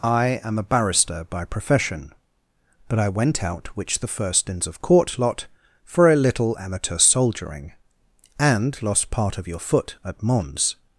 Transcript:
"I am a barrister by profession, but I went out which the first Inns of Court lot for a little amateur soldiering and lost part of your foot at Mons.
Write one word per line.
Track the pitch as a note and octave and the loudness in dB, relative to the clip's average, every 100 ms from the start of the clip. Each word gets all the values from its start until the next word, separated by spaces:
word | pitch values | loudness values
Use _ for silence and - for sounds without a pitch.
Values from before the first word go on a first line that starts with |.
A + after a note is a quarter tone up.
"I | A#2 A#2 B2 B2+ | 2 2 2 0
am | A2+ G#2+ | -2 -4
a | |
barrister | G2+ B2+ G#2 F2 - E2 | 0 2 2 2 0 -2
by | E2 F2+ | -8 -8
profession, | E2+ G#2+ - C#3 - E2 C#2 _ _ _ _ _ _ _ - | -6 -8 2 2 2 -8 -12 _ _ _ _ _ _ _ -2
but | A2+ | 0
I | G#2 | 0
went | G2 C3 D3+ | 0 0 0
out | F2+ F2 - - | -4 -6 -10 -10
which | F#2 - | -6 -4
the | - | -4
first | - G2 - - | -4 0 0 -2
Inns | F2+ | -6
of | E2 - | -8 -8
Court | - F3 - - | 4 4 4 -2
lot | B2 - - _ _ _ | -2 -2 -12 _ _ _
for | - - E3+ | -4 4 6
a | |
little | D3+ C3 - A#2 A2+ | 6 2 2 -2 -2
amateur | F#2+ F#2 - F2 | -6 -6 -6 4
soldiering | - B2+ B2+ - - D2 D2 - _ _ _ _ _ - | 4 6 2 0 -10 -12 -14 -20 _ _ _ _ _ 0
and | D3 A2 B2+ - | 2 4 0 -2
lost | G#2+ G2+ - | -2 0 0
part | - G#2 - | -2 -2 -4
of | F2+ | -8
your | E2 | -10
foot | - D3 - - | 0 0 0 -12
at | F#2+ E2 | -14 -4
Mons. | G#2+ B2 D2 C2+ - - _ | 0 0 0 -4 -4 -4 _